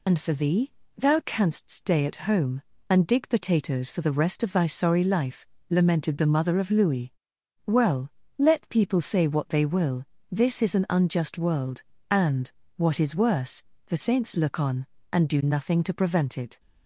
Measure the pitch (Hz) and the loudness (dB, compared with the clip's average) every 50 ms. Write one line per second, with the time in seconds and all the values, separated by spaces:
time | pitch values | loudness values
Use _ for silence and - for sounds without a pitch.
0 | _ 190 180 156 - - 151 139 151 143 165 208 262 - _ - - _ _ - | _ 2 0 0 0 -4 -2 0 0 0 0 0 -2 -4 _ -20 -20 _ _ -2
1 | - 277 302 320 - - - - 208 165 156 - - - - - _ - 175 151 | 0 2 2 2 -2 -4 -2 0 0 0 0 -2 -6 -6 -8 -6 _ 0 0 0
2 | 143 143 - - - 196 214 190 143 127 127 135 _ _ - - _ _ 185 185 | 0 -2 -4 -6 -4 -2 0 0 0 -2 -4 -6 _ _ -20 -20 _ _ 4 4
3 | 175 - 240 254 - _ - 214 - - 175 156 - - 139 127 127 - - - | 4 4 0 0 0 _ -2 -2 0 0 0 0 0 -2 -4 -4 -4 -4 -6 -2
4 | 151 156 139 147 156 180 - - 233 190 - 185 170 156 - - - 170 170 175 | -2 -2 0 0 0 0 0 -4 -4 -2 0 0 0 0 0 0 0 2 2 2
5 | 180 190 196 170 139 127 - - - _ - - _ _ 170 175 175 175 170 160 | 2 0 0 0 -2 -4 -6 -12 -20 _ -20 -20 _ _ 2 2 4 4 2 2
6 | - - 147 143 156 151 151 156 160 175 170 190 190 185 214 214 208 165 135 123 | 0 -2 -2 0 2 2 2 2 2 0 0 -2 0 0 2 2 2 2 0 -2
7 | 120 127 _ _ _ _ _ _ _ _ _ _ _ - 208 247 240 190 143 127 | -6 -10 _ _ _ _ _ _ _ _ _ _ _ 0 0 2 2 2 0 -2
8 | 131 147 _ - - - _ - 277 311 320 294 - _ - 226 202 - - 175 | -4 -8 _ -20 -20 -18 _ 2 2 2 2 2 -2 _ 0 0 0 2 0 0
9 | 156 - - 190 165 147 143 151 - _ - 151 151 147 160 190 170 139 127 127 | 0 2 0 2 2 2 0 -2 -2 _ 0 0 0 0 0 0 0 -2 -2 -4
10 | 131 _ - - - _ 180 196 240 254 247 - 240 190 - 196 190 - 180 180 | -8 _ -20 -20 -14 _ -2 0 0 0 0 0 -2 0 0 0 0 0 0 0
11 | 185 170 - 175 160 - - 165 165 175 165 143 131 131 127 - _ _ - - | 0 2 0 -2 -2 -2 -4 -4 -2 -2 -2 -2 -4 -6 -8 -10 _ _ -20 -20
12 | _ _ 202 196 180 156 139 131 127 - _ - - - _ - 170 165 147 - | _ _ 0 0 2 2 0 -2 -4 -6 _ -20 -20 -20 _ -2 0 0 2 0
13 | 156 139 151 165 226 240 202 135 123 - - - - - - - _ _ 170 156 | -2 -2 0 0 0 0 0 0 -2 -4 -6 -8 -8 -14 -20 -20 _ _ -4 -2
14 | - - 247 262 226 - - 170 156 143 - - 147 135 127 127 131 _ - - | 0 0 0 0 0 -2 -2 0 -2 -2 -2 -2 -2 -2 -2 -4 -6 _ -16 -20
15 | - _ - 180 165 143 160 143 143 143 147 143 - - 170 170 165 - 156 - | -12 _ 0 0 2 2 2 0 2 0 0 -2 -2 0 0 0 0 -2 -2 -2
16 | 190 175 170 170 143 127 - 131 123 117 - _ _ _ _ _ _ | -2 0 2 0 0 0 -4 -8 -8 -10 -12 _ _ _ _ _ _